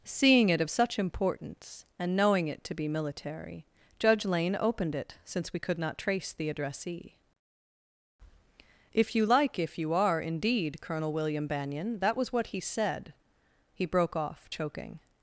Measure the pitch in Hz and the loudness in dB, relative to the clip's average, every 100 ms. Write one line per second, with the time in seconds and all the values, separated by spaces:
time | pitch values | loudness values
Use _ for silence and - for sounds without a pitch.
0 | - - 269 262 208 165 180 - 240 - | -10 4 8 8 6 4 0 2 2 2
1 | 185 - 190 - 160 - - - - - | -2 0 -2 -2 -10 -12 -16 -20 -20 -6
2 | 180 190 208 196 156 - - 160 151 156 | -2 4 4 4 0 -6 -8 -4 -2 -2
3 | 151 - 143 160 165 165 - _ _ _ | -4 -6 -8 -10 -10 -14 -16 _ _ _
4 | 220 220 196 175 170 196 220 226 185 147 | 4 4 2 2 2 2 0 0 -2 -2
5 | - - - 180 170 175 - 170 160 - | -6 -14 -6 -6 -4 -6 -4 -2 -2 -4
6 | - 196 - - 156 151 143 - 180 170 | -2 -2 -4 -6 -4 -4 -6 -6 -10 -10
7 | - _ _ _ _ _ _ _ _ _ | -12 _ _ _ _ _ _ _ _ _
8 | _ _ - - _ - _ _ _ - | _ _ -20 -20 _ -20 _ _ _ 2
9 | 226 226 214 254 294 - 160 - 156 170 | 2 2 4 4 4 0 -4 -4 0 2
10 | 202 165 160 160 214 247 156 139 - 160 | 2 2 -2 -2 0 0 -2 -6 -6 -4
11 | 156 156 156 151 147 143 139 143 202 220 | -2 -2 -2 -2 -2 -4 -4 -4 -6 0
12 | 208 226 254 240 226 190 - - 208 147 | 0 0 -2 -2 -2 -6 -6 -2 -2 -2
13 | 131 - _ _ _ _ _ _ 185 180 | -10 -20 _ _ _ _ _ _ 0 2
14 | 170 165 151 - - - 151 - - 160 | 2 -2 -6 -8 -14 -8 -6 -8 -12 -14
15 | _ _ | _ _